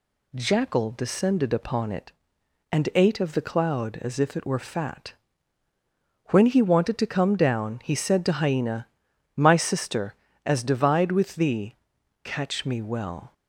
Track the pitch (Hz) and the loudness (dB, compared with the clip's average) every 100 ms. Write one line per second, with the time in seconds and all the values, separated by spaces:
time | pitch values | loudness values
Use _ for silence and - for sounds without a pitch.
0 | _ _ _ 127 120 208 254 135 110 120 | _ _ _ -8 0 0 0 -2 -2 -6
1 | 123 - 185 196 127 117 - 120 113 95 | -8 -2 -2 0 0 -2 -2 -4 -4 -6
2 | - _ _ _ _ _ _ 156 147 180 | -10 _ _ _ _ _ _ -2 2 4
3 | 196 214 175 151 - 170 165 135 110 107 | 4 2 -2 -2 -2 -2 0 -2 -4 -6
4 | 120 127 139 - - 131 - 170 - - | -6 -2 -2 -2 -4 -6 -4 -6 -6 -10
5 | - - _ _ _ _ _ _ _ _ | -18 -20 _ _ _ _ _ _ _ _
6 | _ _ - 185 233 254 202 170 175 220 | _ _ 2 6 6 4 4 4 2 -2
7 | 220 - 185 202 139 117 107 117 - 143 | -2 0 0 2 2 0 -4 -8 -4 -4
8 | - 190 175 147 156 131 117 113 - _ | 0 0 0 0 0 0 -2 -4 -8 _
9 | _ _ _ - 151 165 - 185 - 117 | _ _ _ 4 6 6 2 -4 -4 -4
10 | 101 _ _ _ - 143 120 127 143 156 | -6 _ _ _ -2 -2 0 2 4 4
11 | 180 190 190 160 160 113 101 _ _ _ | 2 0 -2 0 0 0 -6 _ _ _
12 | _ _ - - 139 - 139 120 107 117 | _ _ -10 -8 -6 -6 -4 -4 -4 -6
13 | 95 85 120 _ | -6 -8 -14 _